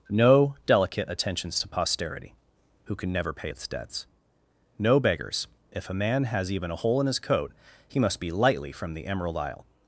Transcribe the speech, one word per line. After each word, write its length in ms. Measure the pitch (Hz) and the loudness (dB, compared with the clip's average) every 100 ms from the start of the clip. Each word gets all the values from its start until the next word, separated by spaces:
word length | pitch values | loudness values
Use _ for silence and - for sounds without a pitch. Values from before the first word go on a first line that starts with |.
| - | 0
No 460 | 104 120 139 143 139 | 6 8 8 6 0
delicate 440 | - 104 92 - - | 4 4 4 0 -4
attentions 500 | 90 - 90 87 - | -4 -4 -4 -6 -6
to 80 | - | -4
posterity, 680 | - 85 - 82 69 - _ _ _ _ _ | -2 -2 -2 -6 -8 -14 _ _ _ _ _
who 100 | - | -10
can 160 | 104 92 | -6 -2
never 220 | 90 82 | -2 -4
pay 160 | 76 78 | -6 -8
its 200 | - - | -10 -10
debts. 400 | 62 57 - - _ _ _ _ _ _ - | -10 -8 -12 -14 _ _ _ _ _ _ 0
No 220 | 107 139 | 4 6
beggars. 480 | 120 85 - - - _ _ | 4 0 -4 -8 -10 _ _
If 180 | - - | -10 -6
a 40 | |
man 300 | 95 107 131 | -2 0 0
has 260 | 131 110 92 | 0 -2 -2
even 200 | 98 87 | -4 -4
a 40 | |
hole 240 | 82 117 127 | -2 0 0
in 60 | 139 | 0
his 120 | 127 | -4
coat, 340 | - 104 71 - - - _ | -2 -2 -2 -12 -20 -20 _
he 120 | 139 | 0
must 200 | 107 - | 0 0
be 120 | 87 | -6
lightly 400 | 87 143 82 71 | 2 2 2 -6
from 220 | - 90 | -10 -8
the 120 | 80 | -8
Emerald 320 | - 95 87 80 | -6 -4 -4 -4
Isle. 280 | 71 50 - _ | -6 -10 -18 _